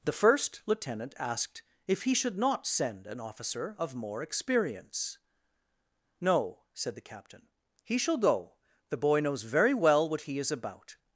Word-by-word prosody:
The 150 - 0
first 230 - +4
lieutenant 135 - -3
asked 120 0 -3 0.3
if 190 0 0
he 260 +1 +2
should 245 -5 +1
not 260 +2 +1
send 100 -5 +1
an 105 +3 -10
officer 115 - -4
of 165 -4 -4
more 110 -2 -7
experience. 260 - -1 1.0
"No," 460 -2 +1
said - - -4
the - - -16
captain, - - -18 0.4
"he 240 +2 -1
shall 325 +4 +1
go; - - +2 0.3
the - - -3
boy 150 +1 +4
knows 140 -5 -2
very 235 - +4
well 160 - +5
what 155 -1 -3
he 140 -1 -6
is 140 - 0
about!" 145 -6 -8
160 Hz, 160 wpm, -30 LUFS, -, 1.0 s, well